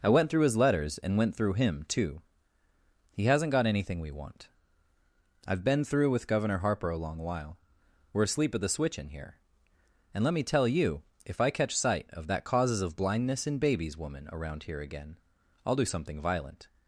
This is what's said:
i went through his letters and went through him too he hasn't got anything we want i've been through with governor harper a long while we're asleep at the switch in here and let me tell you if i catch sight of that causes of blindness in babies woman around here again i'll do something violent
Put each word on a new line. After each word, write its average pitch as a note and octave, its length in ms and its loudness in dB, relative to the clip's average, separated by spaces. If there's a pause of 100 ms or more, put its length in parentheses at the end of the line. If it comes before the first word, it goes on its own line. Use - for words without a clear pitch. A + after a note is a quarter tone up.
i - 60 4
went D#3 220 6
through D#3+ 100 4
his B2+ 160 4
letters F#2 420 4
and F#2+ 180 0
went A2 180 2
through G#2 180 2
him F#2 340 0
too E2 340 -2 (880)
he G2+ 140 -4
hasn't D3 260 4
got B2+ 160 4
anything G2+ 320 0
we D#2 120 -6
want C#2+ 380 -14 (960)
i've F#2+ 160 -2
been C#3 200 2
through C#3+ 260 2
with B2 180 0
governor G#2+ 320 0
harper G#2 300 0
a E2 80 -2
long D#2+ 220 -6
while E2 380 -6 (540)
we're G#2+ 120 2
asleep D3 320 0
at G2+ 60 0
the F#2+ 80 0
switch D#3 280 -2
in D2 120 -10
here D2 260 -12 (800)
and G#2 100 0
let D3+ 100 2
me D#3+ 100 0
tell C3+ 240 2
you A#2 360 0 (220)
if - 140 -8
i B2+ 120 4
catch - 260 -2
sight - 360 0
of E2 140 -10
that - 180 -2
causes B2 360 2
of E2+ 160 -4
blindness A#2 500 0
in D3 140 -4
babies E2 380 0
woman C#2+ 340 -10
around D#2+ 320 -6
here D#2 160 -8
again D2 380 -10 (480)
i'll B2+ 100 2
do C3+ 100 2
something D2+ 360 -6
violent D#2 480 -4 (180)